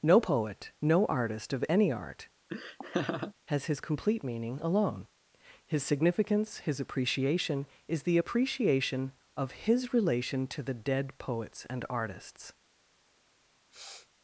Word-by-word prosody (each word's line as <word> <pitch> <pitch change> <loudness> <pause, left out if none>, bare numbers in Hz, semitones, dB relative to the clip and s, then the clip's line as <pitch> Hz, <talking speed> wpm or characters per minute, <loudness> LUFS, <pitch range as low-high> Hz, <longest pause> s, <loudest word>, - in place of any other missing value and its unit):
No 170 +7 +10
poet, 110 - +1
no 160 +6 +6
artist 115 0 -2
of 135 - 0
any 200 +6 +5
art, - - -8 1.2
has 145 -3 -1
his 150 -4 -1
complete 210 +8 -1
meaning 120 +1 -5
alone. 190 +6 +1 0.6
His 150 -4 0
significance, 205 +9 +2
his 145 -3 -3
appreciation 140 +3 0 0.2
is 165 -3 -1
the 170 -1 +4
appreciation 145 - +2 0.2
of 135 -1 -3
his 245 +3 +1
relation 130 - +2
to 145 0 -6
the 135 - -3
dead 135 +4 -2
poets 115 -4 -6
and 125 -1 -6
artists. 115 -6 -6
140 Hz, 120 wpm, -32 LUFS, 130-175 Hz, 1.2 s, No